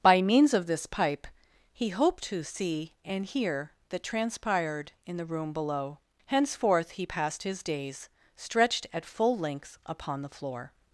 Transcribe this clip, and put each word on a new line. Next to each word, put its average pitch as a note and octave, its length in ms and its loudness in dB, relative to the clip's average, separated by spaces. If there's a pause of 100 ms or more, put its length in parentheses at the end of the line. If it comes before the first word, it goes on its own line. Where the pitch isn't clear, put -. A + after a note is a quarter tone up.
By F#3 200 8
means B3 320 6
of F3+ 140 2
this E3 180 -2
pipe, D3+ 420 -2 (440)
he A3+ 180 -4
hoped C#4+ 360 0
to F3 180 -6
see E3 500 -6 (120)
and F#3+ 200 -4
hear D#3+ 480 -2 (160)
that F3+ 140 -6
transpired F#3 880 -2 (120)
in F3 120 -8
the E3+ 80 -6
room D#3+ 280 -4
below. D3 460 -4 (260)
Henceforth, A#3 680 2
he F#3 140 -6
passed D#3 400 -4
his F#3+ 180 -6
days C#3 480 -6 (260)
stretched - 580 2
at E3 100 -4
full A#3 340 0
length D3 480 -6
upon C#3 360 -6
the C#3 80 -10
floor. C3 420 -10 (220)